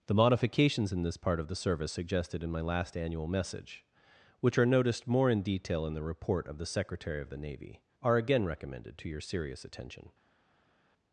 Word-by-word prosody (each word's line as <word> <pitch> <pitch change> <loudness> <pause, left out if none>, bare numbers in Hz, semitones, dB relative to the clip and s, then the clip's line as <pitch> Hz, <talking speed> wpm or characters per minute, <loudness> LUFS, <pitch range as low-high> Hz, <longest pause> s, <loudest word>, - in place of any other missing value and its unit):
The - - +1
modifications 120 +1 +5
in 90 -3 -1
this 85 -1 -3
part 85 -3 0
of 80 - -4
the 95 - -6
service 85 -5 -1
suggested 90 -1 -3
in 85 - -4
my 80 -1 -3
last 85 +1 -2
annual 80 -2 -4
message, 95 +1 -5 0.5
which 125 -1 +3
are 120 - +8
noticed 120 -2 +4
more 130 +2 +4
in 105 -5 +3
detail 95 -4 -2
in 80 - -4
the 80 -1 -6
report 80 -5 -2
of 70 +2 -10
the 85 - -7
Secretary 75 -2 -4
of 70 - -11
the 70 - -10
Navy, 75 -3 -12 0.2
are 120 -1 +5
again 120 +1 +3
recommended 70 -6 -8
to - - -9
your 75 -1 -8
serious 75 -9 -6
attention. - - -14
90 Hz, 195 wpm, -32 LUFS, 80-115 Hz, 0.5 s, are